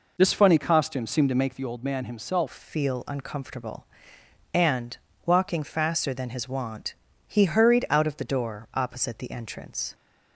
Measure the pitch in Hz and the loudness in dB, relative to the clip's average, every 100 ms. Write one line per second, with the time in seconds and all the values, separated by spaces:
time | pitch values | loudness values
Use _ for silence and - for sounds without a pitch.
0 | _ - 185 - 196 165 - 160 147 135 | _ 2 2 6 6 6 6 2 4 -4
1 | 113 - 139 127 135 - 131 120 131 135 | -2 2 4 2 0 -2 -8 -4 -4 -4
2 | 110 117 - 180 147 - - 156 139 127 | -6 -10 -4 -2 -2 -6 -8 -2 -2 -2
3 | - 139 - 139 - 123 120 - _ _ | -4 -8 -6 -8 -8 -8 -8 -10 _ _
4 | - - _ _ _ 175 170 127 120 - | -20 -20 _ _ _ 0 2 0 -6 -14
5 | _ _ - 180 185 165 143 - 156 165 | _ _ 2 2 2 -4 -4 -2 -2 -2
6 | 139 127 127 123 127 131 120 107 - - | -4 -4 -6 -8 -6 -6 -6 -8 -12 -14
7 | _ _ _ 208 185 165 226 240 - 151 | _ _ _ 2 4 6 6 4 4 2
8 | 151 - 123 135 117 104 117 - 127 - | 2 -2 -2 -2 -2 -6 -6 -4 -4 -4
9 | - 113 123 123 113 - 95 - - - | -6 -6 -8 -8 -8 -12 -10 -8 -8 -12
10 | _ _ _ | _ _ _